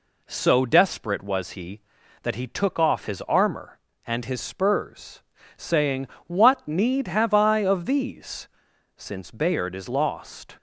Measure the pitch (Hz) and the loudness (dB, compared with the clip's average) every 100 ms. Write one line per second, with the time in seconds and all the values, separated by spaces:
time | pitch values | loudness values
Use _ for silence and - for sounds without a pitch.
0 | _ _ _ - 170 127 127 156 190 - | _ _ _ -2 4 4 6 4 4 -2
1 | 110 98 101 95 90 - 87 104 _ _ | -4 -4 0 -2 -2 -8 -10 -10 _ _
2 | _ _ 123 113 127 - 196 - 160 120 | _ _ -6 -4 -6 -2 0 2 2 2
3 | - 98 - 165 208 85 - - _ _ | -2 -6 0 2 2 0 -12 -20 _ _
4 | - 120 117 127 - - 190 180 90 - | -4 -4 -2 -6 -6 0 2 2 -2 -14
5 | - - _ _ - - - 160 147 131 | -20 -20 _ _ -20 -18 -2 0 2 -2
6 | 135 - - 175 233 269 - 160 233 262 | -6 -12 -6 4 4 4 -2 0 2 0
7 | 220 180 220 208 214 214 196 190 175 285 | 0 0 2 4 4 2 2 0 0 -2
8 | 139 78 - - - _ _ _ _ _ | -2 -8 -14 -14 -16 _ _ _ _ _
9 | - 95 90 110 165 143 90 92 95 131 | -8 -8 -8 -2 0 0 -2 -4 -4 0
10 | 147 85 - - - - | 0 -4 -14 -18 -18 -20